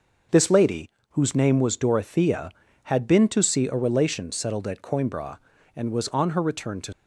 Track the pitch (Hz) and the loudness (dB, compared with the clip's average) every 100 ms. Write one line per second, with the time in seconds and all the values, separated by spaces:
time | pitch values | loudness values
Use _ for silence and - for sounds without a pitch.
0 | _ _ _ 165 - 190 156 85 80 _ | _ _ _ 2 6 4 4 0 -12 _
1 | _ - 139 135 139 135 127 - 123 113 | _ -2 0 2 4 4 0 0 0 0
2 | 104 - 175 90 82 _ _ _ - 131 | 0 0 0 -2 -8 _ _ _ -2 -2
3 | 117 185 220 214 - 139 127 127 123 123 | 4 4 4 2 0 0 0 0 0 0
4 | 156 - 85 - 117 107 101 92 - 139 | 0 -4 -8 -6 -6 -4 -6 -10 -6 -4
5 | 131 82 71 69 _ _ _ - 117 117 | -2 -6 -10 -14 _ _ _ -10 -4 -4
6 | 113 135 170 165 160 147 113 98 - - | -2 -2 0 0 -2 -4 -8 -10 -12 -16